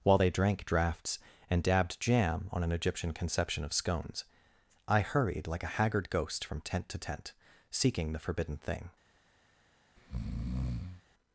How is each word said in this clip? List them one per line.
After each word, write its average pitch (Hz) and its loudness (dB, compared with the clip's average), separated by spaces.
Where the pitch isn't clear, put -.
While 98 8
they 92 6
drank 95 2
draughts 85 0
and 87 4
dabbed 92 2
jam 90 2
on 90 0
an 82 0
Egyptian 85 -2
conception 85 -2
of 73 -6
scones, - -2
I 104 4
hurried 123 0
like 82 -4
a - -8
haggard 107 0
ghost - -2
from 76 -6
tent - -4
to - -6
tent, - -8
seeking 82 0
the 80 -4
forbidden 80 -4
thing. - -8